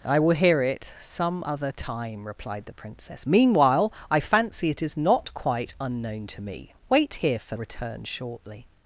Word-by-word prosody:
"I 140 +3 +3
will 165 +2 +4
hear 170 -4 +5
it 130 +1 -3
some 175 0 -1
other 145 -2 -4
time," 115 -4 -6
replied 105 0 -10
the - - -16
princess. 110 +2 -7
"Meanwhile 205 - +5 0.2
I 155 0 +4
fancy 210 -2 +1
it 150 - -3
is 155 0 +1
not 185 +11 +2
quite 120 -1 -3
unknown 115 -5 -6
to 100 - -4
me. 100 -2 -11 0.2
Wait 290 +3 +4
here 125 -9 0
for 110 - -10
return 115 0 -8
shortly." 120 -2 -10
135 Hz, 170 wpm, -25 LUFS, 115-170 Hz, 0.2 s, hear